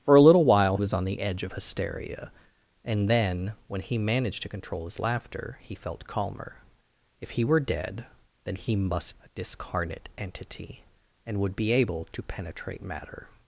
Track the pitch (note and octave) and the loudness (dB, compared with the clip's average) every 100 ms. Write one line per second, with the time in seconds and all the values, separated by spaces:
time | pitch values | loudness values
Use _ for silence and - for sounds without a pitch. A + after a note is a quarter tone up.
0 | - C#3+ D3 F3+ C#3+ G2+ G2 G2 G2+ F#2 | 10 10 12 10 8 6 6 2 0 0
1 | F#2 - G2+ F#2+ F#2 - - - F2 E2+ | -2 -2 -4 -4 -6 -6 -6 -4 -4 -6
2 | - - - - _ _ _ _ - G#2+ | -8 -10 -12 -16 _ _ _ _ -4 0
3 | G2+ A#2 G2+ F2+ F#2+ G#2+ - G2+ - A#2 | 2 2 2 -2 -4 -8 -8 -8 -4 -2
4 | G#2 B2 A#2 - - G2 - F2 E2 - | 0 0 -2 -4 -10 -10 -8 -8 -6 -4
5 | G#2+ A#2+ - - - - - F#2+ - E2 | -4 -4 -6 -10 -10 -12 -14 -10 -8 -10
6 | - A2+ G2 G2 - - - _ _ _ | -6 -4 -4 -6 -14 -16 -20 _ _ _
7 | _ _ - - A#2 D#3 C3+ D#2+ F#2+ G2+ | _ _ -8 -2 2 2 0 -4 -4 -8
8 | - - _ _ - F#2+ - G#2 F#2+ E2+ | -14 -20 _ _ -8 -6 -2 0 0 -2
9 | - - - - - - - F#2 F2 - | -4 -12 -16 -8 -6 -6 -6 -4 -4 -8
10 | - - G2+ - - - F#2 - - _ | -12 -10 -10 -10 -12 -12 -14 -16 -20 _
11 | _ _ - G2+ G2 G2 G#2+ A#2+ G#2+ E2 | _ _ -6 -2 -2 0 2 2 2 -2
12 | E2 - - - E2+ - - F#2 F#2+ D#2 | -6 -10 -8 -8 -8 -10 -10 -10 -10 -10
13 | - - - - | -10 -16 -18 -20